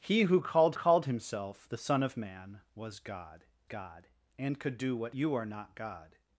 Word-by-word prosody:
"He 215 +3 +4
who 185 -2 +5
called 160 0 +4
called 170 -1 +4
Himself 110 -5 -6
the 120 - -6
Son 135 +3 +1
of 135 0 -4
Man 100 -2 -11 0.2
was 110 -1 -11
God 90 -7 -13 0.2
God, - - -13 0.3
and 140 +1 -4
could 140 -5 -5
do 130 0 -2
what 115 +2 -7
You 145 +2 -1
are 120 -3 -1
not 105 -1 -11
God." 90 -8 -12
115 Hz, 190 wpm, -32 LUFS, 105-140 Hz, 0.3 s, who